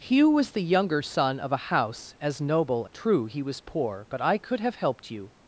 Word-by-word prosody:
Hugh 290 +5 +6
was 290 -4 +3
the 210 - -2
younger 175 -4 +2
son 135 0 0
of 140 0 -6
a 135 -3 -2
house 115 +1 -1
as 145 -1 -3
noble. 145 -6 +1
True 210 - +1
he 140 +6 -6
was 140 -2 -6
poor, 100 +1 -5
but 130 - -6
I 200 - +3
could 250 +4 -4
have 245 0 -2
helped 125 - -3
you." 100 -3 -12
145 Hz, 220 wpm, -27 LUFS, 125-205 Hz, -, Hugh